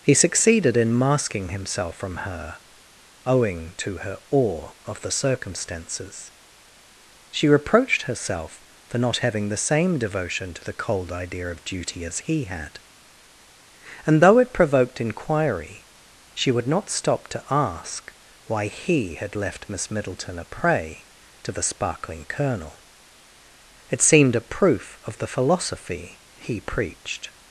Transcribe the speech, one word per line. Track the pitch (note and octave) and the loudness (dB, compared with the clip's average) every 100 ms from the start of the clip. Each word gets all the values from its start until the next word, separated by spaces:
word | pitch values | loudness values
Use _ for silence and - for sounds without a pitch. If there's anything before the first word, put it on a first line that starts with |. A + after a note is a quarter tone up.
He | - | 6
succeeded | C#3 E3+ - A3+ A3+ D3+ A#2 | 6 6 4 4 6 4 4
in | A2+ A#2+ | 4 4
masking | C3 C#3+ - G#2+ F#2 | 4 2 0 -6 -6
himself | G2 F#2 - F2 | -6 -6 -6 -6
from | - G2 E2+ | -6 -8 -6
her, | G2 E2+ D#2+ - - - - - - - | -8 -10 -12 -14 -20 -20 -20 -20 -20 -8
owing | B2 C3 A2 F2 E2+ F#2 | 2 4 2 -2 -8 -8
to | G2+ F2+ | -8 -6
her | G2+ F#2+ - | -8 -10 0
awe | C#3+ A#2 D#2+ - - | 2 2 0 -8 -14
of | - G2+ | -12 -8
the | G2 | -4
circumstances. | - C#3 B2+ G2+ F2 - E2+ E2+ - F#2+ - - - - - - - - - - - - | -2 0 -2 -4 -10 -8 -10 -10 -12 -12 -14 -18 -20 -20 -20 -20 -20 -20 -20 -20 -20 -10
She | - D3+ | 0 4
reproached | D3 - A3 C4 - | 4 6 4 4 -2
herself | - A2+ - F2+ D#2+ - - - - | -2 -6 -4 -6 -6 -14 -20 -20 -4
for | A#2+ | 0
not | B2 A2 | 0 2
having | B2 G#2+ G#2 | 0 0 -2
the | G#2 | -2
same | - D3+ F#3 D#3+ | 0 2 2 0
devotion | A2 G2 F2 - F#2+ | 0 -2 -4 -6 -8
to | E2 | -10
the | - | -10
cold | - - G2+ F2 | -8 -2 -2 -2
idea | F2 F2+ F#2 F2+ | -8 -6 -6 -8
of | E2+ | -8
duty | - F#2 E2 F2 | -8 -8 -8 -8
as | E2+ - | -8 -6
he | - D#3+ | -2 -2
had; | G2+ F2+ D2+ - - - - - - - - - - - - - - | -2 -8 -10 -14 -20 -20 -20 -20 -20 -20 -20 -20 -20 -20 -20 -6 4
and | D#3 | 8
though | F3 A#3 | 10 8
it | B3 | 4
provoked | - D#3+ C3+ B2 - | 2 4 6 4 0
inquiry, | A#2 - - D#3 D#3 F2+ D#2+ - - - - - - | -4 -4 -2 0 2 0 -6 -16 -20 -20 -20 -20 -18
she | - C#3 | -2 0
would | A#2+ A#2+ | 0 2
not | E3+ - | -2 -2
stop | - - A#2+ - | -2 0 0 -2
to | - - | -10 -2
ask | C#3 B2 E2 - - - - - - | 0 0 -4 -10 -12 -14 -20 -20 -20
why | - A2 | -6 -4
he | G#2 - - E3 F#2+ | -4 -4 0 0 0
had | D2+ G#2 | -6 -8
left | G#2 G2 - - | -4 -4 -6 -10
Miss | G2 - | -8 -4
Middleton | G#2+ G2 F2+ - F2 | -4 -6 -10 -10 -10
a | |
prey | E2 - F3 C#3 D#2+ D#2 - - - - | -12 -2 2 2 -2 -14 -20 -20 -20 -12
to | - | -10
the | F2 | -4
sparkling | - - F#2+ E2+ - D#2+ | -6 -2 -4 -4 -10 -12
colonel. | D2+ - C#3+ A2 D#2 - - - - - - - - - - - - | -10 -4 -2 -2 -8 -16 -20 -20 -20 -20 -20 -20 -20 -20 -20 -20 -8
It | B2+ | 2
seemed | - D#3 C3+ | 6 8 6
a | A2+ | 4
proof | - - F#3+ G2+ - - | -4 2 2 2 -4 -14
of | - - | -14 -8
the | - | -6
philosophy | - C3 F3+ - - - E2+ F2+ - - | 0 2 2 0 -8 -8 -10 -10 -20 -20
he | - - G#2 | -16 -8 -6
preached. | - - F#2+ - - - - - - | -4 -4 -4 -8 -12 -12 -12 -18 -20